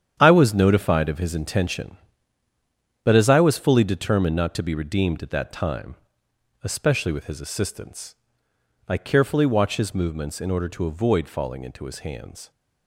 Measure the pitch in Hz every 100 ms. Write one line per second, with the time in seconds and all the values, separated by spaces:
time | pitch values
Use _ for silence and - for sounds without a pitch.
0 | _ _ 151 180 123 104 95 101 - 82
1 | 78 76 87 82 78 104 90 - - -
2 | _ _ _ _ _ _ _ _ _ _
3 | - 110 107 143 170 - - 123 98 95
4 | - 104 87 82 85 - 85 78 76 98
5 | 95 78 - 73 - - 87 60 - -
6 | _ _ _ _ _ _ - - 151 135
7 | - 73 - 76 71 - 101 - - -
8 | - _ _ _ _ _ _ _ - 92
9 | - 143 135 151 147 107 101 - 104 95
10 | 85 78 73 - 90 90 87 - 82 80
11 | 117 95 73 - 67 65 64 - 67 -
12 | 80 62 50 - - _ _ _